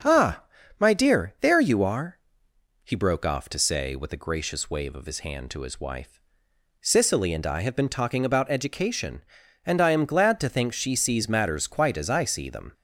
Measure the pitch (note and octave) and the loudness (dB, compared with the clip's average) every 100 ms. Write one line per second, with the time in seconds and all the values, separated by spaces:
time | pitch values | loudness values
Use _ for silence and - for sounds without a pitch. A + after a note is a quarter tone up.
0 | C#4+ D#4+ C#3+ - _ _ - - G#3+ G#3 | 6 6 4 0 _ _ -20 2 4 6
1 | C4+ F3+ E2+ _ C#4 E4+ G#3+ G#2+ G2 A2+ | 4 4 0 _ 4 4 4 4 2 0
2 | E3+ _ _ _ _ _ _ _ - G2+ | -6 _ _ _ _ _ _ _ -6 0
3 | F#2+ E2 E2 C#2+ - D2 - D2+ C2+ C2+ | 2 2 0 -4 -6 -2 0 0 -2 -6
4 | C#2+ D2 - D#2+ - C#2 - D2 C#2+ C2 | -8 -8 -4 -4 -4 -8 -4 -4 -4 -8
5 | C#2+ D2+ D#2+ C#2+ B1+ D2+ C2 - C#2 C2 | -10 -10 -8 -10 -10 -10 -10 -8 -8 -8
6 | - _ _ _ _ _ _ _ - A3 | -12 _ _ _ _ _ _ _ 2 2
7 | - D3 F#2 D#2+ D#2 D2+ A2+ B2 C#3 - | 4 2 0 -2 -2 -2 -2 -2 -2 -2
8 | A#2+ B2+ B2+ C3 C3+ C#3 C#3+ - G3 A#3 | -2 -2 0 0 0 -4 -4 -4 -4 -4
9 | D2 A#1 _ - _ _ - F3 E3 D#3 | -8 -10 _ -20 _ _ -2 2 4 4
10 | D3 D#3+ G#3+ A3+ C3+ C3 A#2+ - C3 B2+ | 2 4 2 2 -2 0 -2 -2 -2 -2
11 | - A#2 G#2+ A2 G2+ D2+ - - D3+ D#2+ | 0 0 0 0 0 -2 -4 0 0 0
12 | D2 C3+ C3 - C2+ A1+ G1+ _ | -2 -2 -2 -4 -8 -10 -14 _